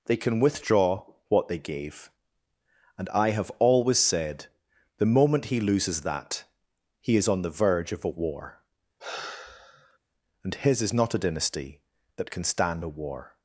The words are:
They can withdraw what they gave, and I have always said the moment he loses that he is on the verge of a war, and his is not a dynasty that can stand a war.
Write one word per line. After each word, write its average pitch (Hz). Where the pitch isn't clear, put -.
They 120
can 113
withdraw 107
what 101
they 87
gave, 73
and 95
I 107
have 107
always 123
said 78
the 104
moment 135
he 120
loses 98
that 76
he 117
is 104
on 95
the 90
verge 87
of 90
a 92
war, 80
and 92
his 127
is 107
not 117
a -
dynasty 78
that -
can 87
stand 85
a 85
war. 73